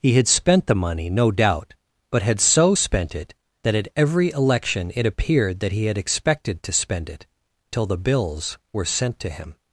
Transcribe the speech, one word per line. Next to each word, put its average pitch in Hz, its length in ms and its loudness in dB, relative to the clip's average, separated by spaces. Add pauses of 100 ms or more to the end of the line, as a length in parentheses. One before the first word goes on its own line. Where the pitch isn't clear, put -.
He 131 120 4
had 123 140 6
spent - 380 4
the 113 100 2
money 85 340 -2
no 113 220 2
doubt, 95 440 0 (340)
but 117 140 0
had 107 160 0
so 175 340 4
spent 95 420 -2
it - 200 -10 (300)
that 110 120 0
at 107 200 -2
every 170 360 2
election 123 640 0
it 120 100 0
appeared 104 540 0
that 98 140 -2
he 107 120 0
had 107 120 -2
expected - 680 -2
to - 80 -8
spend 82 380 -4
it - 160 -16 (460)
till 117 140 -2
the 92 120 -2
bills 92 600 -4 (140)
were 98 140 -4
sent 123 340 -4
to 95 100 -8
him. 76 260 -12 (180)